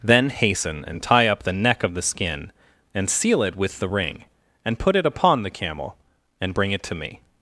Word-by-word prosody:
Then 120 +4 +6
hasten 95 - 0
and 85 +1 -10
tie 120 -1 +6
up 105 - 0
the 95 - -2
neck 115 +5 +2
of 105 -5 0
the 90 - -6
skin, 85 -3 -2 0.4
and 95 0 -2
seal 225 0 +3
it - - -2
with 95 0 -4
the 95 - -3
ring, 95 -5 -3 0.4
and 115 +1 -2
put 190 0 +2
it 190 -4 +3
upon 155 - +3
the 95 - -5
camel, - - -8 0.4
and 95 0 -4
bring 100 -1 0
it 100 - -2
to - - -6
me. - - -10
100 Hz, 220 wpm, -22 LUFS, 95-120 Hz, 0.4 s, Then